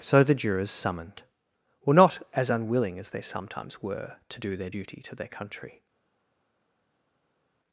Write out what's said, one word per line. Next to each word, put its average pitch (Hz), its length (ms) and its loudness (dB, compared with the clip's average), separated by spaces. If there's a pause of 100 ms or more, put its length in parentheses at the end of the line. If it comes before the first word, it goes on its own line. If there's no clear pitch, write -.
So 139 200 8
the 143 100 4
jurors 101 380 0
summoned 90 500 -4 (640)
were 143 80 4
not 180 300 8 (100)
as 127 160 0
unwilling 113 480 0
as 90 120 -12
they 104 120 -6
sometimes - 640 -10
were 101 320 -6 (140)
to - 100 -12
do 101 180 -4
their 92 140 -8
duty 92 380 -10
to - 100 -14
their 104 140 -10
country. - 560 -14 (1900)